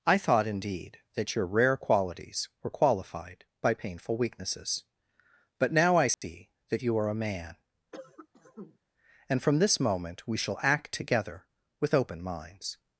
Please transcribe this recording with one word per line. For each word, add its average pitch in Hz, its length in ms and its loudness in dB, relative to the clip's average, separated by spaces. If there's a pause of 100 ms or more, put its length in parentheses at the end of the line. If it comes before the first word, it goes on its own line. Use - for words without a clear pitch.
I 180 120 6
thought, 113 300 4
indeed, 98 520 -6 (140)
that 110 220 -4
your 117 100 2
rare 120 320 4
qualities 95 720 -2 (140)
were - 60 -4
qualified 90 720 -2 (160)
by 117 140 2
painful 98 420 -6
weaknesses. - 680 -6 (760)
But 123 140 2
now 170 260 6
I 139 100 6
see 87 460 -4 (180)
that 113 140 -2
you 117 140 2
are 107 120 2
a 107 60 -2
man, 95 420 -6 (1700)
and 127 140 0
from 147 160 4
this 202 220 2
moment 90 460 -2
we 110 100 -2
shall 101 240 -4
act 143 320 0
together 107 540 -4 (320)
with 151 160 0
open 107 260 0
minds. 87 560 -10 (220)